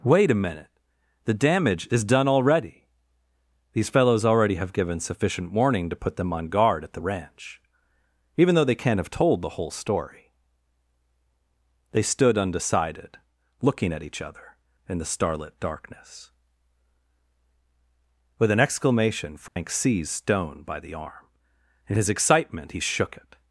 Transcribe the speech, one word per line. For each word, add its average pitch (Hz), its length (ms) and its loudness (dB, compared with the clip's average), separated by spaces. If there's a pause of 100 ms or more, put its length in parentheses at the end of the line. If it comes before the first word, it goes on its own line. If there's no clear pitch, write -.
Wait 165 280 6
a 113 40 4
minute. 85 320 -4 (580)
The 110 100 2
damage 139 560 2
is 117 120 2
done 131 240 4
already. 135 600 2 (840)
These 110 160 0
fellows 123 360 4
already 110 300 4
have 90 180 -6
given 87 260 -2
sufficient 92 540 -4
warning 104 380 0
to - 40 -6
put - 200 -4
them 92 180 -2
on 82 140 -6
guard 95 360 2
at 82 100 -18
the 78 100 -10
ranch, 85 600 -10 (760)
even 175 180 4
though 160 100 4
they 127 120 2
can't 110 220 0
have 82 120 -4
told 143 320 0
the 80 140 -8
whole 80 160 -6
story." - 600 -6 (1600)
They 110 120 0
stood 117 360 2
undecided, 87 800 -4 (420)
looking 113 320 0
at 78 100 -8
each 76 200 -12
other, - 340 -16 (300)
in 90 120 -6
the 78 60 -6
starlit 76 540 -4
darkness. - 720 -12 (2000)
With 110 140 2
an 104 80 2
exclamation, 113 760 0
Frank - 360 -10
seized 95 400 -2
Stone 78 520 -4
by 76 160 -10
the 80 140 -14
arm. 78 320 -14 (640)
In 101 80 -4
his 104 140 0
excitement, - 640 -2
he - 60 -8
shook - 380 -6
it. - 200 -20 (140)